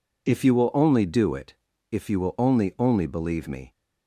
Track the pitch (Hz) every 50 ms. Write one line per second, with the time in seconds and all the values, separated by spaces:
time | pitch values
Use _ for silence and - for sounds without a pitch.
0 | _ _ _ _ _ 135 123 - - 131 123 120 120 117 - 143 151 160 139 117
1 | 104 85 - 120 107 85 65 67 65 - _ _ _ _ _ _ _ _ - 98
2 | - - 104 92 90 90 - - 120 131 131 117 104 92 - - 120 127 120 101
3 | 85 71 73 82 82 85 82 82 73 78 69 65 65 - _ _ _ _ _ _
4 | _